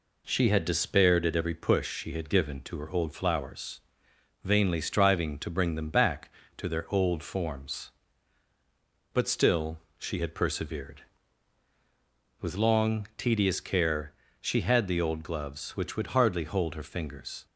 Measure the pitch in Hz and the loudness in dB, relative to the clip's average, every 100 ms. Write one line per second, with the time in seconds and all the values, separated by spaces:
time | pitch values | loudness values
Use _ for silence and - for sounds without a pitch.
0 | _ _ - - 117 101 85 82 - 98 | _ _ -6 2 4 4 2 -2 2 6
1 | 92 87 82 82 82 82 - 90 73 - | 6 6 4 0 -2 -2 2 2 0 -8
2 | 82 78 76 98 73 69 - 78 76 90 | -6 -6 2 2 2 -6 -8 -8 -4 -2
3 | 82 - 92 80 67 - - - _ _ | -2 -2 0 0 -4 -10 -14 -14 _ _
4 | _ _ _ _ 90 104 95 85 80 - | _ _ _ _ 0 2 4 0 0 4
5 | 98 92 80 73 - 82 87 80 78 120 | 4 4 0 -4 -4 0 0 0 0 2
6 | 110 71 - - - - 92 80 - 101 | 2 0 -12 -20 -20 -8 -4 -4 0 0
7 | 92 85 - 98 85 69 69 - - _ | 2 0 -4 -4 -4 -6 -10 -12 -14 _
8 | _ _ _ _ _ _ _ _ _ _ | _ _ _ _ _ _ _ _ _ _
9 | _ 123 - - 127 85 78 80 _ _ | _ -2 -2 4 4 4 0 -6 _ _
10 | - 95 82 - 82 - 78 78 69 73 | -6 -4 -4 -2 -2 -2 -6 -6 -8 -16
11 | - _ _ _ _ _ _ _ _ _ | -20 _ _ _ _ _ _ _ _ _
12 | _ _ _ _ 90 82 113 110 110 110 | _ _ _ _ -6 0 2 4 2 -2
13 | 101 - 123 107 95 87 - 92 82 78 | -6 -4 0 2 2 0 -2 0 2 -2
14 | 76 _ _ _ - 117 87 123 98 85 | -6 _ _ _ -4 -2 2 0 2 0
15 | 82 80 82 80 73 71 - - 90 - | 0 -2 -4 -4 -6 -8 -10 -6 -4 -4
16 | 104 131 117 87 76 98 82 78 76 90 | -2 2 2 2 -2 0 0 -4 -8 -6
17 | 76 69 - - - | -6 -8 -12 -14 -16